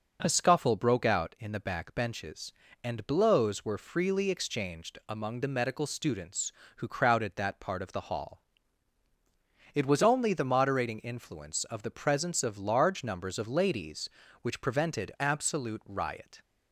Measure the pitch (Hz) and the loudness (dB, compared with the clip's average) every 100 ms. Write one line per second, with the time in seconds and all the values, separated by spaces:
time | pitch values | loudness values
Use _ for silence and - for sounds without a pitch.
0 | _ _ 175 - - 175 131 104 120 120 | _ _ 0 4 6 6 4 2 4 4
1 | 117 98 82 - 107 104 98 87 - - | 4 2 0 -8 -8 -6 -4 -6 -6 -4
2 | 120 - 80 80 - _ - - 120 117 | -4 -6 -12 -12 -16 _ -20 -10 -8 -8
3 | - 151 220 175 107 98 113 101 - 170 | -2 2 6 6 4 0 -4 -6 -4 -2
4 | 185 196 196 175 - 120 92 82 - - | 0 2 0 -2 -4 -4 -6 -8 -14 -16
5 | - 107 107 120 143 131 120 127 147 - | -10 -6 -6 -4 -2 0 -2 -2 -6 -2
6 | 156 98 80 - - - - - 107 - | -2 -2 -6 -6 -8 -10 -20 -10 -8 2
7 | 127 117 107 - 101 - - 92 95 98 | 4 4 2 -2 -4 -4 -6 -6 -4 -6
8 | - 80 - - _ _ _ _ _ _ | -4 -6 -6 -16 _ _ _ _ _ _
9 | _ _ _ _ _ _ - 147 135 143 | _ _ _ _ _ _ -6 -2 2 6
10 | 214 262 226 175 131 127 135 135 120 110 | 6 6 2 0 2 4 4 2 0 -4
11 | 120 120 - 78 73 - - 113 107 - | -8 -10 -10 -14 -8 -8 -6 -6 -8 -2
12 | - 143 175 165 120 101 98 117 170 190 | 0 0 0 -2 -2 -4 0 4 4 2
13 | 120 92 95 92 107 143 196 120 78 76 | -6 -4 -4 -6 -2 0 0 -2 -6 -10
14 | - - - - 120 - - 120 165 117 | -14 -14 -20 -8 -6 -4 -2 0 -2 -4
15 | 92 - 143 151 - 156 117 107 - 98 | -6 -2 -2 0 -2 -2 -4 -8 -6 -6
16 | 80 - - - _ _ _ | -4 -6 -16 -20 _ _ _